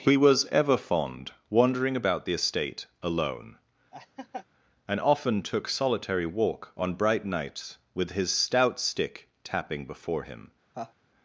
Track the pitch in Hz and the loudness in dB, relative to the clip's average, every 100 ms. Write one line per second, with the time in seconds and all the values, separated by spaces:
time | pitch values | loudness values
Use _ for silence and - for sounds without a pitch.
0 | 139 135 143 131 - 147 143 123 - 87 | 6 8 8 6 4 2 4 0 2 0
1 | 69 64 67 - _ 107 123 127 131 131 | 0 -6 -14 -18 _ 4 4 2 -2 -2
2 | 98 85 - 85 - 87 71 - - _ | 0 -2 -2 -2 -2 -2 -4 -6 -18 _
3 | 87 82 76 62 57 58 _ _ _ - | -2 0 -2 -4 -14 -20 _ _ _ -20
4 | - - - - - _ _ _ - 101 | -18 -18 -14 -14 -16 _ _ _ -6 0
5 | 104 143 131 107 - 110 - - 135 107 | 2 2 0 -2 -2 -4 -4 -2 0 0
6 | - 92 85 98 101 73 - - 92 90 | 0 -2 0 0 0 -2 -12 -4 -4 0
7 | 107 110 101 87 71 - - - _ - | 2 2 -2 -4 -6 -10 -14 -18 _ -4
8 | 87 95 90 - - 123 127 - - - | -2 -2 -2 -2 0 2 2 0 -6 -2
9 | 78 - _ _ - 92 - 76 67 71 | -4 -6 _ _ -6 -6 -4 -8 -8 -10
10 | - 80 67 58 50 _ _ - 113 _ | -4 -4 -6 -14 -18 _ _ -14 -14 _
11 | _ _ | _ _